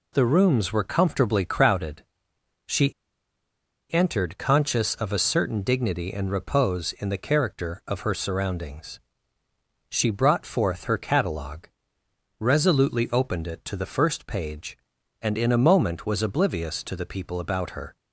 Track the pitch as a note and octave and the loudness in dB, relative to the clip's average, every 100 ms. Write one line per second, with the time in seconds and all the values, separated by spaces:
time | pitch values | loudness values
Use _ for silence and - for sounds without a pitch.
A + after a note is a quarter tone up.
0 | _ - A#2+ E3 G3 B2 G2 A2 - - | _ 2 4 6 6 4 2 0 0 2
1 | E3 - A2+ G#2 F2 - C3 F#2+ D#2+ D#2 | 2 2 2 2 0 2 4 4 -2 -8
2 | _ _ _ _ _ _ - - C#3 _ | _ _ _ _ _ _ -8 0 0 _
3 | _ _ _ _ _ _ _ _ _ E3 | _ _ _ _ _ _ _ _ _ 0
4 | F3+ - F2 - - C#3+ C#3+ A#2+ G#2+ - | 0 0 -4 -4 0 2 2 0 -2 -2
5 | G2+ G2 - E3 F3+ A2+ F#2+ B2+ A2+ F2+ | -2 0 0 0 0 -2 0 0 0 -2
6 | F2 G2+ G2 F#2+ - C#3+ A2+ F2+ E2+ - | -4 -4 -2 -2 0 2 2 0 -6 -6
7 | G2+ G2 - D3+ A#2 - E2+ E2+ - G2 | -6 -6 0 0 0 -4 -8 -8 -8 -4
8 | A2 G2 - F#2+ F#2+ F2 D#2 D2 - - | -4 -4 -4 -2 -2 -4 -8 -12 -16 -20
9 | _ _ _ _ _ _ _ _ _ - | _ _ _ _ _ _ _ _ _ -2
10 | A#2 G#2 C3+ E3+ - - G2+ F2 - A2 | -2 2 2 2 -2 0 0 0 -4 -4
11 | - C#3+ G2 D2+ C#2 D#2 - _ _ _ | 2 0 2 -4 -8 -12 -16 _ _ _
12 | _ _ _ _ A2 D3+ E3+ C#3 C3+ A#2+ | _ _ _ _ 0 2 4 4 2 2
13 | A#2 B2 B2+ F2 E2+ E2 - F#2 F#2 - | 0 0 0 -2 -4 -8 -8 -6 -4 0
14 | D#3+ - - G2+ D#2 D#2 - - _ _ | 0 0 -6 -6 -4 -8 -12 -16 _ _
15 | _ _ A2 G#2+ A#2 A#2+ C#3 F#3 G2+ E2+ | _ _ -4 0 2 4 6 4 2 -2
16 | - G2 G#2+ C3+ F#3+ F#2+ E2 - - F2 | -4 -2 -2 0 0 -2 -4 -8 -8 -6
17 | F2+ G2 E2+ F2 E2+ F#2 F2 - C#2+ _ | -6 -6 -6 -6 -2 -4 -4 -8 -12 _
18 | _ | _